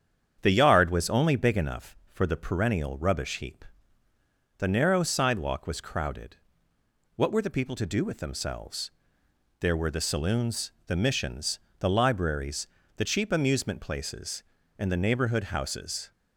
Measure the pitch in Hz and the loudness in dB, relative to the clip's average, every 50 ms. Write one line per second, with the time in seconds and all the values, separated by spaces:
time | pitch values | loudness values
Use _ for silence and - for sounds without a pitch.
0 | _ _ _ _ _ _ _ - - 104 95 110 139 151 113 90 90 82 90 87 | _ _ _ _ _ _ _ 2 2 4 6 8 8 8 8 8 6 6 2 0
1 | 87 - - 120 151 165 147 113 - 120 107 101 78 69 62 62 - - - - | 0 2 2 2 4 4 2 4 2 2 2 2 -2 -2 -4 -8 -12 -16 -20 -20
2 | - _ _ - 95 78 80 - - - 92 85 107 120 110 85 73 69 67 69 | -20 _ _ -2 0 0 0 -4 -2 -4 0 0 2 0 0 0 -2 -4 -6 -2
3 | 78 95 95 73 65 - - - 73 64 - _ - - - - _ _ _ _ | 0 0 2 0 -2 -6 -6 -8 -8 -10 -12 _ -20 -20 -20 -20 _ _ _ _
4 | _ _ _ _ _ _ _ _ _ _ _ _ 101 92 95 113 143 185 190 185 | _ _ _ _ _ _ _ _ _ _ _ _ 0 0 2 4 4 4 4 2
5 | 165 - - - 135 127 123 98 73 69 65 - - - 76 - - - - 90 | 2 0 0 0 2 2 0 0 -2 -2 -4 -4 -4 -8 -8 -8 -10 -6 -4 -4
6 | 76 73 67 60 58 58 - _ _ _ _ _ _ _ _ _ _ _ _ _ | -4 -4 -6 -8 -12 -16 -18 _ _ _ _ _ _ _ _ _ _ _ _ _
7 | _ _ _ - 135 - - 220 214 - - 135 127 131 127 - 104 85 - 110 | _ _ _ -2 0 0 0 -2 -2 -2 -4 -4 -4 -4 -4 -6 -4 -2 0 -2
8 | 180 220 85 - 87 71 67 - - 69 64 57 53 - - - - - _ _ | -2 -2 -6 -8 -8 -8 -8 -6 -6 -6 -6 -8 -12 -12 -10 -10 -10 -10 _ _
9 | _ _ _ _ _ _ _ _ _ _ _ _ - 87 85 80 82 80 76 82 | _ _ _ _ _ _ _ _ _ _ _ _ 0 2 2 2 0 0 -2 -2
10 | - - - 76 76 90 113 120 120 117 110 - - - _ _ _ - 87 85 | -2 -2 -2 0 0 0 0 0 0 -2 -4 -4 -8 -10 _ _ _ -2 0 2
11 | 107 135 131 - - 69 62 69 76 - - - _ _ _ _ - 92 95 113 | 2 2 0 0 -4 -6 -8 -6 -6 -6 -6 -6 _ _ _ _ 0 2 4 4
12 | 123 131 123 92 87 80 73 73 67 71 69 - - _ _ _ _ _ _ - | 4 2 2 2 0 0 0 -2 -4 -6 -6 -8 -10 _ _ _ _ _ _ -4
13 | 113 - - 190 214 208 180 160 143 131 139 123 - 110 87 80 - - 78 69 | -2 -2 0 -2 0 0 0 2 4 2 2 2 0 -4 -6 -6 -6 -6 -6 -6
14 | 69 - - - - - - - _ _ _ _ _ _ _ - 107 92 90 87 | -6 -8 -10 -10 -10 -10 -12 -12 _ _ _ _ _ _ _ -4 -2 0 0 2
15 | 92 107 123 123 131 113 120 113 101 - 95 76 67 - - - 50 - - - | 2 0 2 2 0 0 0 -2 -2 -2 -6 -6 -6 -6 -8 -10 -10 -10 -10 -10
16 | - - _ _ _ _ _ | -10 -14 _ _ _ _ _